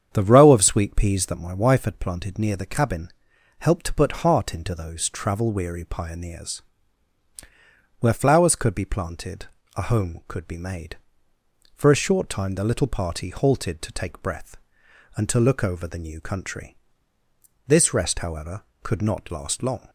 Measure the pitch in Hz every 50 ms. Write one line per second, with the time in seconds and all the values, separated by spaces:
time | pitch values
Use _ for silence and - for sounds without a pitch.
0 | _ _ _ 113 98 98 120 135 147 151 135 110 - - - 113 101 - - -
1 | - 101 98 95 95 - 85 73 82 87 92 95 107 127 135 127 - 110 - -
2 | - 95 87 87 - 101 92 - 110 107 101 90 95 - - - 147 120 92 80
3 | 85 - - _ _ _ _ _ _ _ _ _ - 151 175 - - - - -
4 | 147 - - - - 170 165 120 98 - - 85 82 - 90 80 82 82 85 80
5 | - - - - - 110 98 101 117 113 104 101 87 87 85 87 85 _ - -
6 | 85 82 82 85 87 85 85 - - - - - _ _ _ _ _ _ _ _
7 | _ _ _ _ _ _ _ - - - _ _ _ _ _ _ _ _ _ _
8 | - 113 107 - - 131 151 170 175 165 - - - 117 95 - 95 - - 104
9 | 90 87 85 - - 92 92 95 - - _ _ _ _ _ - 90 - 120 110
10 | 95 85 82 82 _ - - 95 82 - 87 85 87 92 95 85 80 - - -
11 | _ _ _ _ _ _ _ _ _ _ _ _ _ _ _ - - 147 147 -
12 | - - 190 190 90 - - - 98 95 95 95 98 110 120 - - - - -
13 | 95 85 82 - - 92 - - - 139 131 - - 95 82 - - - - -
14 | - 87 - - - 95 82 - - - - - _ _ _ _ _ _ _ -
15 | _ _ - - 107 - - 123 117 131 131 - - 98 90 85 87 80 - 85
16 | 82 78 78 80 _ - 101 95 - - - - - - _ _ _ _ _ _
17 | _ _ _ _ _ _ _ _ _ _ _ _ _ - 143 170 156 - - 113
18 | 85 - - - - 85 80 78 78 82 90 - _ _ _ _ _ - - 85
19 | 104 110 92 82 _ - 85 76 71 71 - - 117 127 127 98 - -